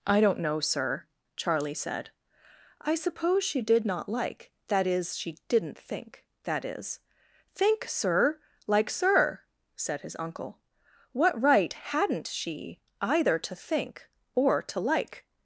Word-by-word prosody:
"I 205 0 +6
don't 210 -3 +5
know, 155 -2 0
sir," 155 0 0 0.3
Charlie 150 -3 -1
said. - - -4 0.7
"I 310 - +1
suppose 355 +3 +1
she 290 -8 0
did 225 0 +4
not 185 -5 -2
like 360 - -4 0.2
that 195 -3 +2
is, 180 -1 0
she 165 -2 -6
didn't 230 -2 +1
think - - -10 0.2
that - - -2
is" - - -6 0.5
"Think, 430 +3 +2
sir! 305 +2 +2 0.3
Like, 210 +1 +3
sir!" 380 +1 +4 0.3
said - - -3
his - - -10
uncle. 165 0 -8 0.5
"What 290 +1 +3
right 280 +3 +6
hadn't 400 - -1
she - - -6 0.2
either 320 - +3
to 175 +3 -7
think 310 - -4 0.2
or 265 +2 +3
to - - -5
like? - - -1
230 Hz, 140 wpm, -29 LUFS, -, 0.7 s, I